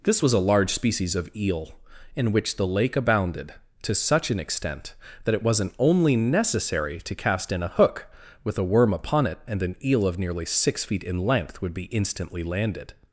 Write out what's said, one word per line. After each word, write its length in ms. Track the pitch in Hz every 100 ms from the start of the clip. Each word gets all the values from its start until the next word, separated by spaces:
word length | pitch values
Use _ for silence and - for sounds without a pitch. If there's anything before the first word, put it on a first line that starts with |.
This 200 | - -
was 120 | 139
a 60 | 113
large 320 | 92 104 95
species 440 | - 117 104 90
of 200 | 90 78
eel, 400 | 107 101 82 78 - - - -
in 160 | - 113
which 240 | 107 -
the 120 | - 95
lake 280 | 95 123
abounded, 600 | 139 117 110 90 80 69 - - _
to 100 | -
such 380 | 123 - 156 -
an 80 | 104
extent, 560 | 80 - 85 71 - - - -
that 100 | -
it 80 | 110
wasn't 320 | 117 107 92 -
only 380 | 135 180 160
necessary 840 | 120 117 170 233 107 - 85 73 85
to 140 | -
cast 360 | 95 113 95 -
in 120 | 90
a 60 | 87
hook, 380 | - 208 - - - - -
with 120 | 107 104
a 60 |
worm 300 | 92 110 117
upon 340 | 87 - 151 117
it, 120 | - -
and 140 | 101
an 140 | 90 90
eel 240 | 135 127 95
of 100 | 87
nearly 280 | 90 87
six 400 | 82 - - -
feet 180 | - 98
in 160 | 95 90
length 420 | 98 127 76 -
would 120 | 92
be 120 | 90
instantly 580 | 87 113 98 - 82 90
landed. 500 | 85 90 110 76 69 - _